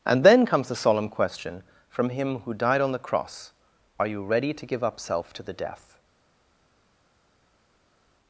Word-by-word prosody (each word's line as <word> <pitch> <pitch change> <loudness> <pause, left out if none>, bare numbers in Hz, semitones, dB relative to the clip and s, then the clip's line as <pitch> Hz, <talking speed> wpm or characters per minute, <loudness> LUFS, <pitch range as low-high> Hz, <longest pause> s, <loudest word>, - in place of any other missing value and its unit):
And 125 +2 +3
then 235 +4 +10
comes 150 - +1
the 125 - -5
solemn 105 -1 +2
question 95 -4 -4 0.3
from 125 - -1
Him 135 0 -4
who 115 0 -8
died 125 +6 +2
on 135 -1 +1
the 125 -1 -6
cross: - - -5 0.5
'Are - - +1
you 105 -2 -7
ready 115 +8 0
to 150 0 -11
give 125 -2 -5
up 105 - -2
self 85 0 -5
to - - -12
the - - -10
death?' - - -11
125 Hz, 165 wpm, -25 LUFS, 105-135 Hz, 0.5 s, then